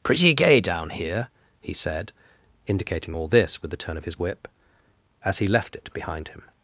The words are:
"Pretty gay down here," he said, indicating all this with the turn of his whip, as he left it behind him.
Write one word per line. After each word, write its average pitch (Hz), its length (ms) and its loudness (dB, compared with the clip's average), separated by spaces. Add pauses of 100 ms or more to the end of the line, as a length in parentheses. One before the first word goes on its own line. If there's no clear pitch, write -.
"Pretty 165 300 4
gay - 260 6
down 85 300 -2
here," 92 400 -4 (300)
he - 140 -10
said, 82 380 -4 (560)
indicating 92 480 -2
all 82 140 -4
this 98 340 4
with 78 100 -8
the - 60 -6
turn 80 200 -6
of 80 80 -12
his 85 120 -8
whip, - 300 -6 (760)
as 98 160 -2
he 101 80 2
left 110 280 0
it - 180 -16
behind 80 360 -8
him. - 120 -20 (220)